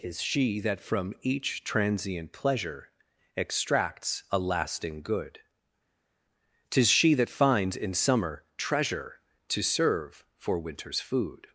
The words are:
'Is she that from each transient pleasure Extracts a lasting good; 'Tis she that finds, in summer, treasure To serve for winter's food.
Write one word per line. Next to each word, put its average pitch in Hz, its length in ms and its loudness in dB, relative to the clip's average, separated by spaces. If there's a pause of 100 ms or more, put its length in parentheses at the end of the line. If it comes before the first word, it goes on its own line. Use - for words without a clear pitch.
'Is 87 160 -8
she 117 400 0
that 101 220 -2
from 95 400 -2
each - 420 -4
transient 98 680 0
pleasure 95 580 -2 (480)
Extracts - 920 -2
a 98 80 2
lasting 82 640 -2
good; 87 360 -4 (1300)
'Tis 123 180 6
she 160 260 6
that 123 140 4
finds, 107 480 4
in 95 180 -4
summer, 90 500 0 (120)
treasure 95 640 -4 (300)
To 104 120 -2
serve 90 640 -2 (140)
for 92 200 0
winter's 80 420 -6
food. 98 440 -4 (100)